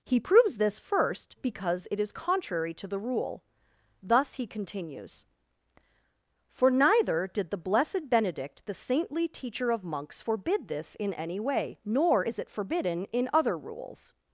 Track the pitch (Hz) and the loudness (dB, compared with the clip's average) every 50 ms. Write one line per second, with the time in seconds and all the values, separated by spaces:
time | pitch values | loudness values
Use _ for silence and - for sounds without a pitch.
0 | _ - 254 240 247 - 370 440 508 392 247 196 214 214 208 - - - 403 370 | _ 0 0 0 2 8 8 8 8 8 2 0 0 0 0 -2 -4 -2 0 2
1 | 208 139 - - - _ - _ - 254 - - 185 180 175 180 170 - 208 196 | 2 0 -2 -6 -10 _ -14 _ -6 -6 -6 -2 -2 -2 -2 -2 -2 -6 -4 -4
2 | 208 208 - - - - 381 381 359 - 190 165 165 165 165 - - 180 196 196 | -4 -4 -6 -6 -2 0 0 0 -2 -4 -4 -4 -4 -4 -6 -10 -8 -8 -6 -6
3 | 208 247 254 214 - - - - _ _ _ _ _ _ _ _ _ _ _ _ | -4 -2 -2 -2 -2 -4 -6 -10 _ _ _ _ _ _ _ _ _ _ _ _
4 | - 185 233 254 285 - - - 247 - - 214 202 - - 202 175 160 143 113 | 0 2 4 4 4 0 -4 -8 -8 -6 -6 -8 -8 -6 -6 -8 -8 -8 -8 -10
5 | 98 - - - - _ _ _ _ _ _ _ _ _ _ - _ _ _ _ | -8 -6 -6 -8 -8 _ _ _ _ _ _ _ _ _ _ -20 _ _ _ _
6 | _ _ _ _ _ _ _ _ _ _ _ - 254 262 254 262 277 311 427 480 | _ _ _ _ _ _ _ _ _ _ _ 4 4 6 6 6 6 6 6 4
7 | 262 202 160 165 185 190 _ 220 185 156 240 185 160 190 196 233 311 - - 370 | 4 2 2 0 0 -2 _ -4 -2 -2 -4 -4 -2 2 2 2 2 2 -2 -6
8 | 311 247 247 226 220 185 165 - 131 147 _ - _ - 190 - - - 254 294 | 0 2 2 2 2 2 -2 -4 -8 -8 _ -12 _ -8 -6 -6 -2 0 0 0
9 | - - - 330 339 320 - - - 240 202 - 247 240 233 220 185 175 156 143 | 0 -2 -2 -4 -4 -4 -4 -8 -10 -8 -4 -2 0 0 0 0 -2 -4 -4 -4
10 | 147 - - - - - 220 208 185 320 392 403 240 165 - 156 - - - - | -6 -6 -10 -8 -2 -2 -2 -2 0 0 -2 -2 -2 -4 -6 -4 -4 -6 -4 -2
11 | - 202 - - 165 165 175 202 220 269 277 226 160 120 - _ _ 208 220 262 | -4 -4 -2 -4 -4 -4 -4 -2 -2 0 0 0 -2 -2 -8 _ _ -2 2 2
12 | 330 359 269 196 - - - - - - - - 196 190 311 359 240 180 170 170 | 4 4 4 4 2 0 -2 -4 -6 -6 -4 -6 -4 -2 -2 0 0 0 0 -2
13 | 190 - - 247 254 - - 320 285 247 175 156 - 123 87 73 60 - - - | -4 -2 -2 -2 0 2 2 2 2 2 -2 -2 -6 -10 -10 -8 -10 -10 -10 -10
14 | - - _ _ _ _ | -10 -12 _ _ _ _